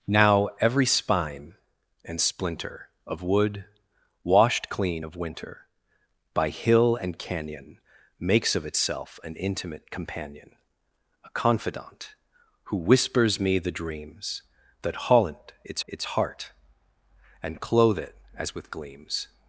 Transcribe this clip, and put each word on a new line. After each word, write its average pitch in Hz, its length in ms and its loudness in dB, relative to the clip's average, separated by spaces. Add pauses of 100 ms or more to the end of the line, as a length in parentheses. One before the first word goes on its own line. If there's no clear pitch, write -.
Now 104 420 6 (100)
every 123 280 2
spine 78 640 -2 (500)
and 82 160 -6
splinter - 720 -6 (160)
Of 82 160 -8
wood, 101 440 0 (580)
washed 101 460 4
clean 87 360 -2
of 82 140 -12
winter, - 500 -10 (680)
By 78 180 2
hill 117 440 4
and 90 240 -6
canyon 76 600 -10 (420)
Makes 104 340 2
of 76 100 -2
itself - 600 -6
an 82 100 -10
intimate 90 560 -6
companion, 76 640 -10 (720)
A - 60 -20
confidant, - 840 -2 (500)
who - 120 -4
whispers 110 640 2
me 95 180 2
the 87 140 -2
dreams 78 720 -10 (400)
That 85 120 -4
haunt - 580 2 (120)
its - 240 -8
its - 180 -10
heart, - 480 -4 (920)
and 80 180 -8
clothe 113 380 4
it 73 180 -10 (180)
as - 200 -8
with - 160 -12
gleams. 73 580 -10 (200)